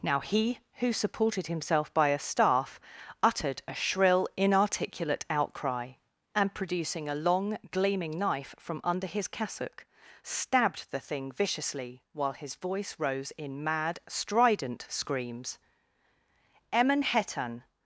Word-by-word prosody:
Now 140 - +3
he 220 - +1 0.2
who 245 -2 +1
supported 210 -4 0
himself 160 -2 0
by 155 -2 +5
a 145 0 +2
staff - - +3 0.4
uttered - - +2
a - - -7
shrill 185 -1 +4
inarticulate 195 -5 +2
outcry, 130 -4 -1 0.4
and, 200 -1 +2
producing 170 -5 -3
a 145 - -1
long, 180 +7 +1
gleaming 185 -4 0
knife 155 -8 -1
from 165 -2 -7
under 180 +2 0
his 200 +1 -3
cassock, 220 -2 -6 0.4
stabbed 245 -7 +1
the 135 - -3
thing 135 -1 -6
viciously, 140 -9 -2
while 140 -2 -1
his 145 -3 -9
voice 190 0 -5
rose 135 -2 -1
in 145 -2 -8
mad, 155 +2 0
strident 210 - +2
screams: 125 -2 -4 1.1
"Emen 275 +5 +5
Hetan! 155 - 0
170 Hz, 125 wpm, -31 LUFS, 145-200 Hz, 1.1 s, by